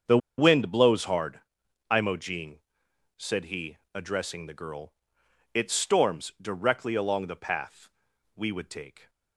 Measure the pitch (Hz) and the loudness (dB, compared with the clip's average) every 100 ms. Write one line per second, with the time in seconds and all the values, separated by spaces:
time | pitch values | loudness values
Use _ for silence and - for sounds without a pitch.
0 | - 120 _ - 160 151 98 110 123 110 | 4 4 _ 4 6 6 2 4 6 4
1 | - 90 78 - _ _ _ _ _ 113 | 0 -4 -4 -10 _ _ _ _ _ 0
2 | 101 90 95 87 76 73 _ _ _ _ | 0 -4 -6 -10 -10 -18 _ _ _ _
3 | _ _ - 101 87 95 80 76 _ 98 | _ _ -4 -4 -4 -10 -10 -16 _ -14
4 | 87 98 90 87 82 73 80 73 76 _ | -6 -6 -4 -10 -14 -12 -12 -12 -16 _
5 | _ _ _ _ _ 117 113 - - 196 | _ _ _ _ _ -4 -2 -4 2 4
6 | 117 82 - _ 98 95 113 123 117 110 | 4 0 -12 _ -10 -2 0 0 -2 -2
7 | 101 98 90 85 - 82 69 - - _ | 0 -2 -4 -10 -6 -6 -6 -18 -20 _
8 | _ _ _ - 107 92 - - 69 _ | _ _ _ -8 -6 -6 -10 -14 -16 _
9 | _ _ _ | _ _ _